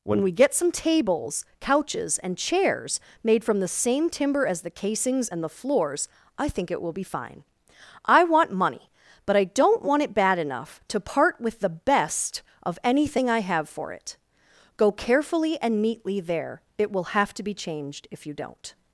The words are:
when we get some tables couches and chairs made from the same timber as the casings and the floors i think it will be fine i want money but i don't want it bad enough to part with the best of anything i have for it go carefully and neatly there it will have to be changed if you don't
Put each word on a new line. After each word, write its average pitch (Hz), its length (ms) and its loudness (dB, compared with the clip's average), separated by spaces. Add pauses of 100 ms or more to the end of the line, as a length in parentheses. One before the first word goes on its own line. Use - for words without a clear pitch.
when 202 200 2
we 190 80 2
get 226 240 4
some 349 160 2
tables 196 720 -2 (140)
couches 277 640 -2
and 180 140 -4
chairs 302 640 0 (240)
made 226 200 4
from 208 160 0
the 185 80 0
same 277 420 0
timber 285 380 0
as 175 140 -4
the 175 100 -10
casings 233 580 -2
and 170 160 -6
the 156 60 -4
floors 175 580 -2 (300)
i - 100 -2
think 180 240 -4
it - 100 -4
will 165 120 -6
be 190 100 -6
fine - 400 -10 (600)
i 294 180 8
want 320 280 4
money 180 400 -2 (340)
but 202 100 2
i 202 80 6
don't 311 400 4
want 294 180 2
it 233 120 -2
bad 190 240 4
enough 139 500 -6
to 202 140 -2
part - 400 2
with 226 180 -4
the 196 100 0
best 165 720 0 (220)
of 175 180 -4
anything 269 480 2
i 226 100 2
have 170 280 -2
for - 240 -10
it - 240 -14 (640)
go 208 160 4
carefully 311 680 0
and 226 220 0
neatly 202 400 -2
there 156 400 -4 (160)
it 208 140 0
will 185 240 -4
have 202 180 2
to 208 100 -10
be 202 100 -4
changed 151 560 -8
if - 160 -16
you 147 80 -8
don't 123 400 -12 (200)